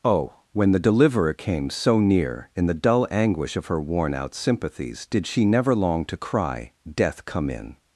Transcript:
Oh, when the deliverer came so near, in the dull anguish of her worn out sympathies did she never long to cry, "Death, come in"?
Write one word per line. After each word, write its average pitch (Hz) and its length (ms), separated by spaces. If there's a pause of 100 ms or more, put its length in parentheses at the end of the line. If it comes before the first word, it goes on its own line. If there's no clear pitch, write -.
Oh, 85 300 (200)
when 101 180
the 95 80
deliverer 110 540
came 76 360
so 113 300
near, 85 560
in 90 100
the 85 80
dull 120 380
anguish 95 440
of 82 120
her 85 120
worn 78 360
out 67 180
sympathies 76 720
did 98 220
she 113 180
never 120 300
long 85 300
to - 120
cry, 64 540 (200)
"Death, 82 320
come 73 280
in"? 58 240 (200)